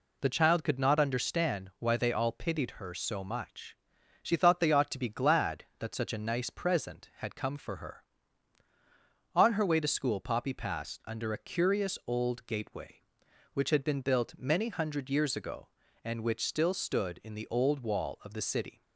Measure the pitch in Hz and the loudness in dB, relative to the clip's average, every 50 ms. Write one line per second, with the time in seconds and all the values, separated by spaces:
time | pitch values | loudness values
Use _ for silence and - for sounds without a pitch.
0 | _ _ _ _ - 135 - - 160 160 170 170 - - 135 131 131 135 147 151 | _ _ _ _ -2 -2 2 4 4 4 4 2 2 -2 -2 2 2 2 4 4
1 | 147 139 127 123 - - - 170 170 147 110 95 95 98 _ _ 117 117 117 117 | 2 2 0 -2 -2 -2 -2 0 0 0 -2 -4 -6 -12 _ _ 0 0 2 2
2 | 127 120 - 107 117 117 - _ - 170 160 160 131 - - - 101 90 87 - | 2 0 2 2 0 0 -2 _ -4 -2 0 -2 -2 -4 -4 -12 -10 -10 -8 -8
3 | - - 110 98 95 95 110 120 98 - _ - - - - _ _ _ _ _ | -6 -4 -4 -6 -4 -4 -4 -6 -6 -8 _ -18 -18 -18 -20 _ _ _ _ _
4 | _ _ _ _ _ - 170 156 - 175 175 - 170 156 151 143 143 - - 127 | _ _ _ _ _ -2 0 6 6 6 6 6 4 6 6 4 4 2 -2 -4
5 | 127 107 - - 127 143 165 156 104 85 78 78 - _ _ _ - 110 - - | -4 -4 -2 0 2 4 4 4 2 0 -4 -6 -12 _ _ _ -8 -6 -4 -4
6 | 120 - - 101 104 110 117 123 123 - _ - - 180 185 156 - - 80 82 | -4 -4 -4 -4 -2 -2 -2 -2 -4 -6 _ -4 0 2 2 2 0 -4 -12 -14
7 | - - _ - - 104 - - - 135 143 143 - - 98 - - - - - | -18 -20 _ -8 -8 -8 -6 -4 -4 -4 -4 -6 -6 -8 -8 -6 -8 -12 -12 -14
8 | _ _ _ _ _ _ _ _ _ _ _ _ _ _ _ _ _ _ _ _ | _ _ _ _ _ _ _ _ _ _ _ _ _ _ _ _ _ _ _ _
9 | _ _ _ _ _ _ _ 170 196 233 214 196 208 180 165 160 151 147 - - | _ _ _ _ _ _ _ 6 6 6 6 2 2 2 2 2 2 0 -4 -2
10 | - 131 107 98 _ - 117 117 - 135 127 - - 101 87 76 76 - - - | 0 0 0 0 _ -2 -2 -2 -2 -4 -6 -4 -4 -4 -4 -4 -6 -8 -12 -12
11 | _ - 113 110 113 110 107 - _ - - 165 175 185 196 208 202 190 - - | _ -10 -8 -6 -4 -4 -4 -6 _ -6 0 2 2 2 2 0 -2 -4 -6 -8
12 | _ - 120 123 123 123 120 - - - 110 107 107 - _ 82 76 - - _ | _ -2 0 0 0 0 -2 -4 -4 -4 -4 -4 -4 -6 _ -12 -12 -12 -16 _
13 | _ _ _ _ _ _ _ _ _ _ _ 139 135 - 156 143 135 151 143 139 | _ _ _ _ _ _ _ _ _ _ _ -2 0 2 2 2 2 0 -2 0
14 | 131 - 131 123 117 - - - 123 131 156 185 220 240 - - 156 156 147 147 | 2 2 2 2 2 -2 -6 -8 0 0 0 2 0 -2 -2 -2 -2 -2 -2 -4
15 | 131 127 135 147 151 143 - 107 85 85 65 - - _ _ _ _ _ _ _ | -2 0 0 0 0 0 -2 -4 -6 -6 -8 -8 -12 _ _ _ _ _ _ _
16 | _ 117 117 117 110 117 113 - - - - - 160 175 190 - - - - 117 | _ -6 -4 -2 0 -2 0 0 -4 -4 0 2 2 2 0 -2 -4 0 0 0
17 | 98 90 87 - - 110 107 107 110 - - 120 127 143 147 139 120 110 104 95 | 0 0 -4 -8 -10 -8 -8 -8 -6 -2 0 2 4 4 2 0 0 -2 -2 0
18 | 82 71 - _ - 101 104 110 104 - - 120 107 - - _ _ _ _ | -2 -4 -6 _ -12 -10 -8 -6 -6 -2 -2 -2 -4 -4 -12 _ _ _ _